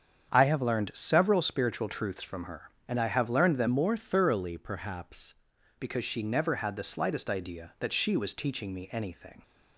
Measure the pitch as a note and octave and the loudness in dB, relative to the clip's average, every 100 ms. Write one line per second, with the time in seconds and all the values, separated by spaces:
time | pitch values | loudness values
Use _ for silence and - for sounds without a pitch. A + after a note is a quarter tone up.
0 | _ _ _ B2 C#3 D3+ A#2+ A2+ G2+ - | _ _ _ 6 6 4 2 2 0 -2
1 | - D#3+ F#3 G3 - - B2 - G#2+ - | 4 4 6 4 2 0 0 0 -6 -2
2 | G#2+ - - F#2 E2+ D#2+ - _ - A#2+ | -4 -4 -8 -8 -8 -12 -16 _ -4 -2
3 | A#2 C3 A#2 A#2+ F3+ C3+ A#2 B2+ F3+ A3+ | 2 2 2 4 4 4 2 2 2 -2
4 | - F#3+ F3 G#2+ F2+ E2+ - F#2+ G#2 F2+ | 0 2 4 2 -2 -6 -8 -8 -6 -8
5 | - - - - _ _ _ _ B2+ B2+ | -8 -12 -12 -14 _ _ _ _ -4 -4
6 | A2 A#2+ G#2+ B2 D#3+ C3 G#2 G2+ - - | -2 -4 0 0 0 0 -2 -4 -6 -2
7 | F3 D#3 - G2 F#2 E2+ E2 _ B2+ - | -2 -2 -2 -4 -4 -10 -12 _ -4 0
8 | - F3+ G2+ - C#3+ - G2+ F#2 F#2 B2 | 0 0 0 -2 -4 -4 -6 -8 -6 -6
9 | G2+ E2+ - - _ _ _ | -6 -8 -18 -20 _ _ _